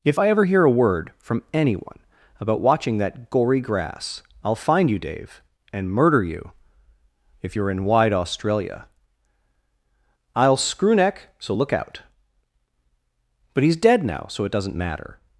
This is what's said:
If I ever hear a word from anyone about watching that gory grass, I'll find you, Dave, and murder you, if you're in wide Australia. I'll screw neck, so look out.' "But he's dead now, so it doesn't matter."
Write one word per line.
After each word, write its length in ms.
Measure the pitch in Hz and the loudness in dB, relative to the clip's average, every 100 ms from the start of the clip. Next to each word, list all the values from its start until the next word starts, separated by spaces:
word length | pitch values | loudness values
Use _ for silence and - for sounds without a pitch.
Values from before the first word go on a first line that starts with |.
If 160 | 147 147 | 0 2
I 120 | 208 | 2
ever 160 | 214 | 2
hear 180 | 190 190 | 4 4
a 80 | 156 | 4
word 400 | 120 117 87 80 _ | 4 2 0 -6 _
from 260 | - 117 _ | -6 -6 _
anyone 460 | 156 147 98 - - _ _ _ _ | 0 0 -2 -8 -20 _ _ _ _
about 220 | 107 110 | -4 2
watching 380 | 120 151 - 107 | 2 2 0 -2
that 300 | 98 135 120 | -2 -6 -4
gory 300 | 131 120 135 | 0 2 0
grass, 640 | 120 101 78 - - - _ - | 0 -4 -4 -10 -14 -14 _ -10
I'll 100 | 104 | -6
find 340 | 110 - 170 165 | -4 0 2 2
you, 80 | 101 | 0
Dave, 440 | 76 78 - - _ _ _ | -4 -10 -14 -20 _ _ _
and 180 | 101 95 | -8 -4
murder 320 | 104 165 139 | 0 2 2
you, 300 | 90 78 - _ _ _ _ _ _ _ _ _ | 0 -8 -14 _ _ _ _ _ _ _ _ _
if 160 | 92 | -8
you're 160 | 110 98 | -4 -2
in 140 | 95 | -2
wide 280 | 95 113 113 | 0 2 2
Australia. 760 | 98 87 - 107 107 - - - _ _ _ _ _ _ _ _ _ _ _ _ _ _ | 0 -4 -6 -2 -2 -4 -12 -18 _ _ _ _ _ _ _ _ _ _ _ _ _ _
I'll 220 | 120 135 131 | 2 2 2
screw 380 | - - 196 | -2 0 2
neck, 340 | 220 185 - - _ | 4 2 -2 -20 _
so 160 | - | -6
look 180 | 101 139 | -4 -2
out.' 300 | 92 - - - _ _ _ _ _ _ _ _ _ _ _ _ _ _ | -2 -4 -14 -20 _ _ _ _ _ _ _ _ _ _ _ _ _ _
"But 100 | - | 0
he's 140 | 147 165 | 0 4
dead 260 | 220 240 | 4 4
now, 220 | 131 76 - | 0 -6 -10
so 160 | - | -6
it 80 | 98 | -2
doesn't 240 | 101 98 82 | -2 -4 -4
matter." 440 | 85 80 - - _ | -6 -6 -12 -20 _